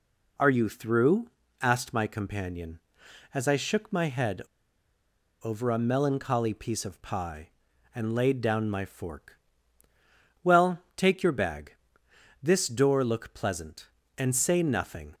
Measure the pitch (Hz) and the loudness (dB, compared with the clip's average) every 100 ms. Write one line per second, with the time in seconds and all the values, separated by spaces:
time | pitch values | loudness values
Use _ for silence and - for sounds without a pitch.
0 | _ _ _ - 139 127 107 - 110 117 | _ _ _ 2 2 4 0 -4 0 4
1 | 127 208 233 _ _ _ 127 123 - 120 | 4 4 -2 _ _ _ 0 0 0 -4
2 | 107 - 98 101 92 87 82 82 _ _ | -4 -4 -6 -6 -6 -8 -12 -14 _ _
3 | - - - 139 127 143 - 214 - 185 | -20 -20 -8 -4 0 0 0 -4 -2 -2
4 | 165 127 117 92 - _ _ _ _ _ | -2 -2 -2 -4 -12 _ _ _ _ _
5 | _ _ _ _ 113 107 123 117 117 131 | _ _ _ _ -8 -4 -2 0 2 2
6 | 143 135 - 120 117 107 - 110 104 - | 2 0 0 0 0 -2 -4 -4 -6 -12
7 | - 101 87 78 78 _ _ _ _ 123 | -8 -6 -6 -10 -16 _ _ _ _ -8
8 | 110 113 131 131 113 110 107 101 95 - | -4 0 2 2 0 0 -2 -4 -6 -10
9 | 92 73 - _ _ _ _ _ _ _ | -12 -12 -18 _ _ _ _ _ _ _
10 | _ _ _ _ 175 175 180 175 _ - | _ _ _ _ 6 6 6 0 _ 0
11 | 190 190 180 123 90 76 73 _ _ _ | 2 4 0 0 -4 -4 -16 _ _ _
12 | _ _ - _ 135 190 - 117 139 139 | _ _ -20 _ 0 0 0 2 4 4
13 | 123 113 - - 104 85 78 - - _ | 2 -2 -6 -6 -4 -4 -10 -18 -20 _
14 | _ - 131 127 - 175 165 107 - 85 | _ -4 -2 0 2 2 2 0 -4 -10
15 | 76 - | -16 -16